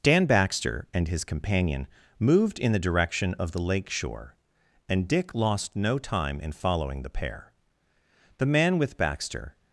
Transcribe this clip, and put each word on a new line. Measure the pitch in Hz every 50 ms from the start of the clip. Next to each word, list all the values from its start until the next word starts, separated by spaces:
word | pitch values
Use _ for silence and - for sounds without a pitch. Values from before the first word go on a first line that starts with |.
| -
Dan | 143 156 185 185
Baxter | 139 123 98 95 95 - - - 62 57 - - _ -
and | 90 85
his | 80 87 80 -
companion | - 82 73 - 104 104 92 95 82 69 67 65 - _ _ _ _ _ _
moved | 107 123 160 196 220 214 - -
in | - 120
the | 110 98
direction | 80 90 85 87 85 87 - - 101 92 90
of | - 90 82
the | - 90
lake | 87 90 95 98 95 -
shore, | - - - 62 55 55 57 - _ _ _ _ _ _ _ _ _ _ _ -
and | 190 190 190
Dick | - 156 180 180 - -
lost | 113 110 110 104 101 - - _
no | 101 101 107 127 139
time | - - 110 92 78 71 71 71
in | 73 76 71
following | - - 92 90 82 76 69 67 69 65
the | -
pair. | - - - 62 - - - _ _ _ _ _ _ _ _ _ _ _ _ _ _ _ _ _ _
The | _ 131
man | 139 147 151 160 180 185
with | 170 147 127 -
Baxter | - 92 76 71 - - - - 55 52 - _ _ _ _